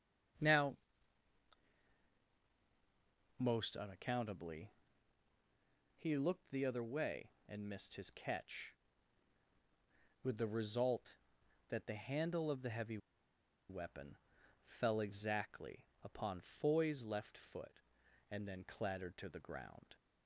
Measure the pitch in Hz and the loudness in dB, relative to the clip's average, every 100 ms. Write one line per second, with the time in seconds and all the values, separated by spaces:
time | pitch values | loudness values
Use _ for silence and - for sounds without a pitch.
0 | _ _ _ - 151 151 143 - _ _ | _ _ _ 2 6 8 6 0 _ _
1 | _ _ _ _ _ - _ _ _ _ | _ _ _ _ _ -20 _ _ _ _
2 | _ _ _ _ _ _ _ _ _ _ | _ _ _ _ _ _ _ _ _ _
3 | _ _ _ - 123 117 - - 104 90 | _ _ _ 2 4 4 2 -4 -6 -4
4 | - 123 107 90 85 78 107 - _ _ | -2 0 0 -2 -4 -6 -8 -16 _ _
5 | _ _ _ _ _ _ _ _ _ - | _ _ _ _ _ _ _ _ _ -4
6 | 165 147 147 185 - 135 135 120 117 143 | 0 4 4 0 -2 0 2 0 -2 0
7 | 135 67 - _ - 104 104 101 - - | 0 -2 -8 _ -10 -6 -4 -4 -4 -4
8 | 92 - - 107 - - - - _ _ | -6 -6 -4 -4 -4 -10 -10 -16 _ _
9 | _ _ _ _ _ _ _ _ _ - | _ _ _ _ _ _ _ _ _ -20
10 | - _ 131 113 113 110 107 117 127 117 | -20 _ -2 0 2 2 2 4 4 2
11 | - - _ _ - _ _ 113 - 107 | -2 -20 _ _ -20 _ _ -2 -2 -6
12 | 120 143 165 170 156 135 127 113 110 110 | -2 0 2 2 2 0 0 -2 -2 -4
13 | _ _ _ _ _ _ - 92 85 73 | _ _ _ _ _ _ -8 -4 -4 -6
14 | 71 - _ - - - - - 117 110 | -10 -14 _ -20 -20 -20 -20 0 2 4
15 | 107 98 107 104 - - 69 - - _ | 0 0 2 0 0 -8 -10 -10 -18 _
16 | - - 107 92 - - 151 156 160 139 | -14 -4 -4 -4 -8 0 4 6 4 0
17 | 113 104 - - - - - - _ _ | 0 -2 -4 -16 -10 -10 -10 -14 _ _
18 | - - _ 104 101 92 95 - 104 95 | -20 -20 _ -6 -4 -6 -8 -2 0 0
19 | 92 - 95 82 76 71 52 50 - - | -4 -6 -8 -8 -8 -8 -8 -14 -18 -20
20 | _ _ | _ _